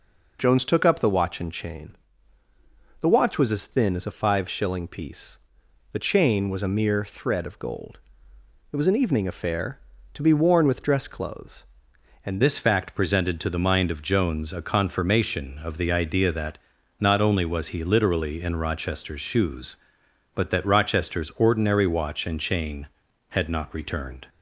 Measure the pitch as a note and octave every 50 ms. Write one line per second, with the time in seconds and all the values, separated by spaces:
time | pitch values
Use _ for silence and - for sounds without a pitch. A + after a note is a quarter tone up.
0 | _ _ _ _ _ _ _ - - B2+ B2+ C3 - - E3+ E3 - E3+ D#3 -
1 | - G#2+ F#2+ F#2 E2+ F2 - - F2+ E2+ - - - E2+ D#2+ D#2 D2+ - - _
2 | _ _ _ _ _ _ _ _ _ _ _ _ _ _ _ _ _ _ _ -
3 | - E3 G3+ B3 - A3+ - - C#3 A2 G#2+ G2 - - _ C3+ A2+ G2+ F2+ F2+
4 | - G#2 - - - G#2 G2+ G2 F#2 F#2 - - G#2+ F#2 F#2 F#2 E2+ E2 - -
5 | D#2+ - - - - - - _ _ _ _ _ _ _ _ _ _ _ - -
6 | - - - G3 F3 B2+ G#2+ G2+ G2 G2 F#2+ F#2 G2+ F#2+ G2 G#2+ A2 G#2+ G#2 G#2
7 | G#2 - - - - B2+ G#2+ F2+ E2 - - _ - A#1+ A1+ G1+ G1+ G1+ - -
8 | _ - - _ - - - - - - _ - _ _ - C#3+ D3 F#3 G3+ C4
9 | C4+ F#3+ D3 A2 F#2+ F#2 F2 - - F2 E2 E2+ F#2 G#2+ C#3 _ - - - -
10 | - - - - D3 D#3 D#3 D3 D#3+ F3 F3 E3+ D#3 C#3 B2+ - - - C#3+ C3+
11 | - - - - F#2 - - - - - - - - - - - _ _ _ _
12 | _ _ - _ _ G#2 F#2+ G2 A#2+ D3 - - - A2+ G#2 F#2 - - - -
13 | G2 E2 G2 F#2+ E2+ F2+ E2+ D#2+ - F#2+ E2 F2 F2+ F#2 F#2 F#2+ F#2 E2 E2+ D2+
14 | D#2+ - G2 G2 F#2 E2+ D#2+ D#2 D#2 D#2 - F2 D#2+ - - G#2 G2 F2+ - -
15 | F2 F2+ G#2 A#2 G#2+ - - - C#2+ C2+ C#2+ D2 D#2 E2 D#2 E2 F2+ E2+ F2 F2
16 | F2 D#2 F2 F#2 F#2+ F2+ D#2 D#2+ D2+ D#2 - - _ _ _ _ _ _ _ _
17 | G#2 G2+ G2+ G2+ G#2 G#2+ G#2 F#2+ F2 D#2+ E2+ E2 D#2+ - - E2+ D#2+ F2 G2+ A2+
18 | G#2+ F#2+ F2 E2 D#2+ D2+ D2+ E2 F2 F2 E2+ D#2+ D#2+ D#2+ D#2+ D#2 - - D2+ -
19 | - - D2+ D2 - - - A#2+ G2 D#2 C2 C2 - - - _ _ _ _ _
20 | _ _ _ _ _ _ _ - F#2 - - F2+ E2 G2+ G2 G#2 G2 - - F#2+
21 | E2+ - - F2 D#2+ - - - A2+ A2+ A#2 G#2+ G#2+ G#2 G2+ G#2 G2+ F2+ E2 E2
22 | D#2 D2 D2+ - - F2 E2 D#2+ - - F#2+ F2 D#2+ D2+ D2 C#2+ C#2+ - _ _
23 | _ _ _ _ _ _ - G2 E2+ D#2+ E2+ D#2+ D2+ - - D#2+ D2+ - - D#2
24 | C2+ C2 B1+ C2 - - _ _